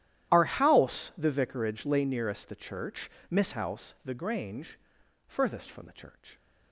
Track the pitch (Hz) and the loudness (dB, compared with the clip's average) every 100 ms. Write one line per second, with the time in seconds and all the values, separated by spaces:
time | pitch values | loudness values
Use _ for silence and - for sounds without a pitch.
0 | _ _ _ 170 165 - 285 269 135 - | _ _ _ 6 6 4 6 8 6 -2
1 | - - 151 135 127 131 110 110 139 143 | -10 -2 0 0 -2 0 -2 -2 0 0
2 | 139 127 110 101 - 104 - 92 143 - | 2 0 -2 -4 -8 -14 -10 -6 -6 -8
3 | - - - 180 196 120 90 104 - - | -12 -14 -2 0 0 -2 -4 -6 -12 -12
4 | 139 123 175 226 104 110 165 - _ _ | -10 -6 -4 -4 -6 -10 -12 -18 _ _
5 | _ _ _ - 254 117 - - - - | _ _ _ -2 -2 -2 -12 -14 -16 -16
6 | - _ - - _ _ _ | -18 _ -20 -20 _ _ _